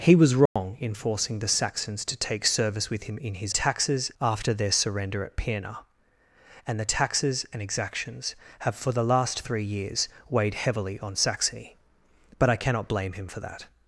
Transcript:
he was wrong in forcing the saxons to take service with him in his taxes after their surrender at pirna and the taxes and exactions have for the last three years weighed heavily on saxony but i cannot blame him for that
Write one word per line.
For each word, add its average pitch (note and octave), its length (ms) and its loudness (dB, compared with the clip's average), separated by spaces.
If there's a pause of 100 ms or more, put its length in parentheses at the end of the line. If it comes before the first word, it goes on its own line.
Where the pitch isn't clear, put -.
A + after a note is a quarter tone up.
he E3+ 140 10
was D#3 180 8
wrong A2 460 2
in A2 160 -4
forcing A2 420 -2
the G2+ 100 -2
saxons - 580 -2
to - 120 -6
take - 260 -4
service G#2+ 460 0
with A2 140 -6
him G#2+ 160 -8
in G2+ 160 -8
his G2 180 -6
taxes C3+ 720 0
after A2+ 360 0
their G2+ 160 0
surrender G2 520 -2
at - 140 -6
pirna G#2+ 460 -4 (840)
and A2 140 -2
the A2 60 -2
taxes C3 680 0
and A2 100 -8
exactions A2+ 760 -6 (240)
have - 160 -2
for C3 160 -2
the A#2+ 100 2
last B2 380 2
three A2 240 -4
years G#2 420 -2 (220)
weighed G#2 260 2
heavily G#2 460 -2
on G2 160 -8
saxony - 600 -2 (600)
but C3 120 6
i A#2 60 6
cannot A#2 320 0
blame F#2+ 320 -2
him G2 80 -8
for F#2+ 140 -10
that - 260 -12 (220)